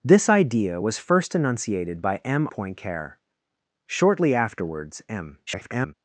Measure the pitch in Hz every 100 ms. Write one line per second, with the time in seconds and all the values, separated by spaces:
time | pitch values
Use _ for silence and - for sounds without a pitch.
0 | 127 202 - 208 147 117 98 87 104 -
1 | - 180 - 180 139 120 - 95 87 85
2 | 98 98 123 143 156 - 98 92 98 85
3 | 73 - _ _ _ _ _ _ _ -
4 | 185 196 165 123 113 - 85 78 76 -
5 | - 107 80 71 - 82 - 117 127 76